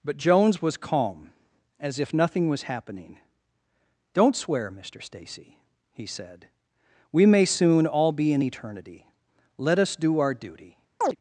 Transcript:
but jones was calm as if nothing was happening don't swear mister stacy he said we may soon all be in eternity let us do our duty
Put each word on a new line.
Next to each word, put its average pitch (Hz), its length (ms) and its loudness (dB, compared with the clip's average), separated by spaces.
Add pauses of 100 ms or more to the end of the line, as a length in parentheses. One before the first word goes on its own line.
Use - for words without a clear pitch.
but 143 140 -6
jones 180 440 2
was 160 160 -4
calm 98 520 -6 (500)
as 139 200 -8
if 143 140 -4
nothing 165 360 0
was 143 140 -6
happening 104 560 -12 (920)
don't 226 220 4
swear 120 360 -6
mister - 280 -18
stacy - 600 -18 (320)
he 107 160 -14
said 90 400 -16 (640)
we 185 160 6
may 202 180 8
soon 165 400 4
all 156 260 0
be 151 220 0
in 139 80 2
eternity 101 680 -8 (520)
let 156 200 0
us 196 180 0
do 160 240 0
our 139 140 0
duty 95 440 -16 (420)